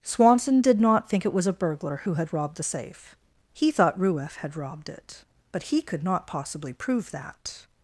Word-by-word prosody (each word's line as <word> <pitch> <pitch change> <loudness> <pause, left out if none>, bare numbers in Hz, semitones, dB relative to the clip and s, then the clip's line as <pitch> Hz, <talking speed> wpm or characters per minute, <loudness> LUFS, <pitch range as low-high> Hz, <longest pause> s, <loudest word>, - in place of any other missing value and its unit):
Swanson 245 +3 +5
did 250 -4 +5
not 220 -1 +4
think 200 -2 -1
it 205 - 0
was 190 -1 +1
a 195 - +1
burglar 155 -6 -4
who 195 - -2
had 165 +1 -4
robbed 150 0 -4
the 160 - -7
safe. - - -7 0.4
He 310 0 +2
thought 245 -9 +3
Rueff 165 -6 -1
had 155 -1 -10
robbed 150 +1 -10
it, - - -16 0.3
but - - -6
he 305 +1 +1
could 170 - -7
not 185 0 -2
possibly 145 -2 -8
prove 245 - -3
that. - - -11
185 Hz, 200 wpm, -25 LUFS, 155-225 Hz, 0.4 s, Swanson